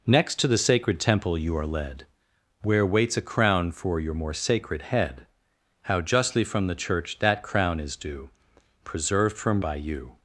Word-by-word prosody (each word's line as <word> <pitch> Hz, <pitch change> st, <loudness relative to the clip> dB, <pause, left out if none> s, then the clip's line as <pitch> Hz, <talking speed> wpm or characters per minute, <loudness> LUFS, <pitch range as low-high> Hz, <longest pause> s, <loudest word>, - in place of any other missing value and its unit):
Next 145 Hz, +8 st, +4 dB
to 150 Hz, -, +4 dB
the 115 Hz, -4 st, +3 dB
sacred 115 Hz, -5 st, +3 dB
temple 100 Hz, -6 st, +2 dB
you 80 Hz, +1 st, -3 dB
are 75 Hz, -, -3 dB
led, 75 Hz, -3 st, -7 dB, 0.6 s
Where 105 Hz, -1 st, +3 dB
waits 110 Hz, +4 st, +2 dB
a -, -, +1 dB
crown 95 Hz, -6 st, +2 dB
for 85 Hz, 0 st, -3 dB
your 80 Hz, 0 st, -4 dB
more 80 Hz, -1 st, -5 dB
sacred -, -, -1 dB
head: 60 Hz, -1 st, -2 dB, 0.6 s
How 90 Hz, -2 st, 0 dB
justly 125 Hz, +6 st, +2 dB
from 105 Hz, -2 st, -2 dB
the 90 Hz, -, -3 dB
church 85 Hz, 0 st, -4 dB
that 105 Hz, 0 st, +3 dB
crown 90 Hz, -5 st, 0 dB
is 75 Hz, -3 st, -7 dB
due, 70 Hz, -2 st, -11 dB, 0.5 s
Preserved 100 Hz, +7 st, 0 dB
from 105 Hz, -3 st, 0 dB
by 80 Hz, -5 st, -3 dB
you! 75 Hz, -4 st, -8 dB
90 Hz, 175 wpm, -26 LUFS, 80-105 Hz, 0.6 s, Next